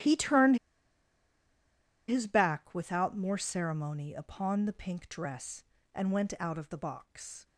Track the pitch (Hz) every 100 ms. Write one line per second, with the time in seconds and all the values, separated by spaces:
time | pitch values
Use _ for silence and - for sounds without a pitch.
0 | 294 311 - 285 262 247 _ _ _ _
1 | _ _ _ _ _ _ _ _ _ _
2 | - 254 214 214 180 151 _ 175 - 180
3 | 185 214 185 196 - 185 170 156 147 147
4 | 147 - - - 196 202 208 - 185 175
5 | - - 156 127 - - _ _ _ -
6 | 190 196 202 - 170 160 151 147 156 127
7 | - - - - -